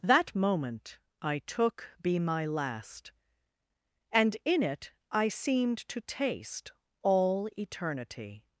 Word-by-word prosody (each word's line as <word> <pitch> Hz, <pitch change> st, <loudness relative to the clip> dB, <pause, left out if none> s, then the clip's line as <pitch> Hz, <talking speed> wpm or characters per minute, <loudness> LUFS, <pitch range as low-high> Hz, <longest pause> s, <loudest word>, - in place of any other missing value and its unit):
That 265 Hz, -, +6 dB
moment 170 Hz, -, -1 dB, 0.2 s
I 150 Hz, -1 st, -1 dB
took 230 Hz, +8 st, -1 dB
be 180 Hz, 0 st, +2 dB
my 160 Hz, -2 st, 0 dB
last, 140 Hz, -8 st, -5 dB, 1.0 s
and 220 Hz, -1 st, +6 dB
in 325 Hz, -1 st, +4 dB
it 140 Hz, -, -4 dB, 0.2 s
I 215 Hz, 0 st, +3 dB
seemed 245 Hz, +1 st, +1 dB
to 240 Hz, -, -5 dB
taste 270 Hz, +4 st, -4 dB, 0.3 s
all 190 Hz, +1 st, +4 dB
eternity. 125 Hz, -, -7 dB
185 Hz, 110 wpm, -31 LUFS, 150-230 Hz, 1.0 s, That